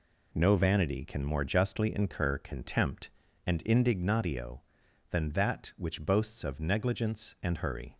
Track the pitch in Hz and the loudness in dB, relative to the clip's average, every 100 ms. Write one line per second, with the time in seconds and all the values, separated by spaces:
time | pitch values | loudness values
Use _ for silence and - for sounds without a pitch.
0 | _ _ _ 78 87 101 92 101 80 67 | _ _ _ 4 6 6 4 4 2 -2
1 | 69 73 69 73 73 90 95 - 107 - | -4 -4 0 0 2 2 2 2 0 0
2 | 104 - 69 69 - 67 - - 82 - | -2 0 -2 -2 -6 -8 -4 0 0 -2
3 | - _ _ _ - 85 - 117 120 98 | -14 _ _ _ -2 -2 2 4 4 2
4 | 90 110 92 64 60 64 _ _ _ _ | 0 0 0 -4 -6 -12 _ _ _ _
5 | _ 85 78 85 104 - - - 82 - | _ -2 0 0 0 -2 -10 -6 -6 -4
6 | 80 101 110 - 73 65 80 107 123 113 | 2 2 2 -4 -6 -2 -2 0 -2 -2
7 | 110 113 - - 90 85 78 58 62 | -2 -2 -6 -4 -2 -2 -2 -4 -8